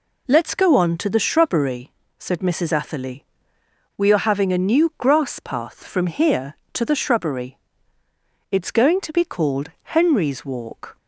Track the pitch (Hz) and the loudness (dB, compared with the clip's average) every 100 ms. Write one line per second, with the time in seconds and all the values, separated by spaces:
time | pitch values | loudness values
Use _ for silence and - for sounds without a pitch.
0 | _ _ - 285 - - 381 247 175 170 | _ _ 2 2 2 0 4 4 2 0
1 | 208 214 - - 165 160 139 123 127 _ | -2 -2 0 0 2 2 0 -4 -12 _
2 | _ _ - 175 185 165 170 156 - 139 | _ _ -6 -2 -2 -2 -2 -2 -2 -8
3 | 131 127 _ _ _ _ _ _ _ - | -8 -10 _ _ _ _ _ _ _ 0
4 | 202 208 220 202 190 180 185 254 330 _ | 4 4 2 0 0 0 2 2 0 _
5 | 254 302 285 - - 127 117 - - 185 | 2 2 0 -8 -8 -8 -8 -14 -6 -2
6 | 175 - 320 147 135 - _ - 233 - | -2 0 0 0 -4 -16 _ -6 -2 -2
7 | - 226 170 127 127 _ _ _ _ _ | 0 -2 0 -4 -8 _ _ _ _ _
8 | _ _ _ _ _ 196 - - 269 370 | _ _ _ _ _ -4 0 2 2 2
9 | - - 339 - 151 135 147 _ - 320 | -2 -2 -2 -2 -2 -2 -6 _ -2 2
10 | 349 254 151 131 139 127 113 - - - | 4 2 0 -4 -6 -8 -8 -12 -16 -16